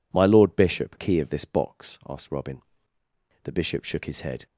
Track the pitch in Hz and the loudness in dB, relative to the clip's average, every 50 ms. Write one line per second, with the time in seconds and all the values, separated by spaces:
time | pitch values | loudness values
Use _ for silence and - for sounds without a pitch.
0 | _ _ - 90 95 98 107 110 104 90 _ - 98 85 - - - - - _ | _ _ 2 4 4 8 8 8 6 6 _ 2 2 2 2 -4 -8 -10 -10 _
1 | - - 92 80 71 - 73 73 - _ - 80 62 - _ _ - - - _ | -2 0 0 0 0 -2 -6 -8 -8 _ -2 -4 -4 -4 _ _ -12 -12 -12 _
2 | _ - 69 69 - - 73 69 65 - 67 65 _ _ _ _ _ _ _ _ | _ -14 -12 -12 -10 -10 -10 -10 -8 -10 -14 -16 _ _ _ _ _ _ _ _
3 | _ _ _ _ _ _ _ _ _ - - 90 82 - - - - - - - | _ _ _ _ _ _ _ _ _ -6 -4 -4 -4 -2 -4 -6 -6 -6 -8 -8
4 | - - 73 - - 73 64 60 - _ _ | -8 -8 -10 -8 -8 -8 -10 -10 -14 _ _